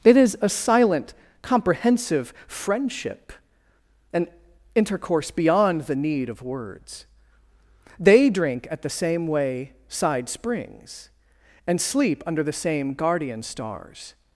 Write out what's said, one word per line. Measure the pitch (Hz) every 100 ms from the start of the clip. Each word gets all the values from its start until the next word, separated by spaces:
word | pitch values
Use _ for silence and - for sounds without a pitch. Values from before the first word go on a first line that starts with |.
It | 226 247
is | 247 190
a | 202
silent, | - - 233 226 156 - - _ _
comprehensive | - 254 180 170 233 240 - 151 120 - -
friendship, | - - 208 277 - 107 95 - - _ _ _ _ _ _ _
an | 175 170 _ _ _ _
intercourse | 233 214 190 - 165 143
beyond | - 160 180 202 165
the | 143
need | 139 156 147 120
of | 107
words. | 127 131 107 - - - - _ _ _ _ _ _ _ - -
They | 185 220 277
drink | 190 156 123 -
at | 156
the | -
same | - 170 170 165
way | 151 139 127 139 _ _
side | - 170 135 123
springs, | - 117 226 - - - - - _ _ _ _ _ -
and | 175
sleep | - 269 269 143
under | - 160
the | 151
same | 147 175 151 139
guardian | 139 160 175 143 113
stars. | 110 - 110 98 - - - _ _